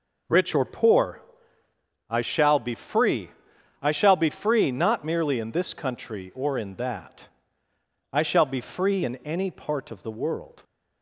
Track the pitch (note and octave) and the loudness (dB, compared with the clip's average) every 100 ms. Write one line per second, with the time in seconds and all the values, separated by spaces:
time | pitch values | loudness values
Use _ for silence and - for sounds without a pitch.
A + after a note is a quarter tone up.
0 | _ _ _ F3 F3+ D3 B2+ - A3+ E3+ | _ _ _ 2 2 -2 -2 2 4 6
1 | F#2+ - - _ _ _ _ _ _ _ | 2 -4 -20 _ _ _ _ _ _ _
2 | _ A#2 A#2+ - D3 D3 A#2 A2+ - G#3+ | _ -4 -2 2 4 4 0 -8 -2 2
3 | A#3+ B2+ F2 - _ _ _ _ C#3+ D#3 | 2 0 -6 -18 _ _ _ _ -4 2
4 | G3+ F3+ D#3+ - G#3 A#3 D#3+ B2 F3+ A3+ | 4 4 2 0 0 2 2 2 0 0
5 | D3+ E3+ D3+ B2+ A2 D#3+ F3+ - C3+ B2 | -2 -2 0 -2 -2 -4 -4 -6 -6 -6
6 | - G#2 F#2 C3 C#3+ C3+ G2 F#2+ B2 G#2 | -8 -10 -8 -6 -4 -2 -6 -6 -6 -6
7 | F2 - - _ _ _ _ _ _ _ | -10 -20 -20 _ _ _ _ _ _ _
8 | _ C#3 D#3+ F3 D3 C3 - - F#3+ G3 | _ -2 2 2 2 0 -6 -2 0 0
9 | C3+ B2+ D3 E3+ F#3+ - - D3 - G#2+ | -2 -4 -6 -4 -4 -6 -4 -4 -6 -10
10 | A2+ A2 D3+ A#2+ C#2+ - _ _ _ _ | -8 -4 -4 -4 -8 -20 _ _ _ _